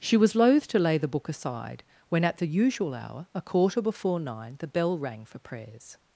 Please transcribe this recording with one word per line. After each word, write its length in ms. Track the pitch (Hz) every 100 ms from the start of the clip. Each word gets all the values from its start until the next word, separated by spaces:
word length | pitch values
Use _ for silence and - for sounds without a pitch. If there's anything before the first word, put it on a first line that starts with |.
She 140 | - 226
was 160 | 220
loath 340 | 220 240 294 -
to 100 | 214
lay 180 | 170 160
the 100 | 143
book 220 | 147 -
aside 540 | 151 139 120 117 120 _ _ _
when 140 | 170
at 160 | 170 -
the 80 | 170
usual 480 | 170 254 - 175
hour 320 | 123 110 123 170
a 60 | 185
quarter 420 | - 180 190 240
before 360 | 220 - 190 175
nine 360 | 143 110 113 139
the 80 |
bell 320 | 151 175 170 175
rang 280 | 139 110
for 120 | 110 -
prayers. 640 | - 120 110 113 - - _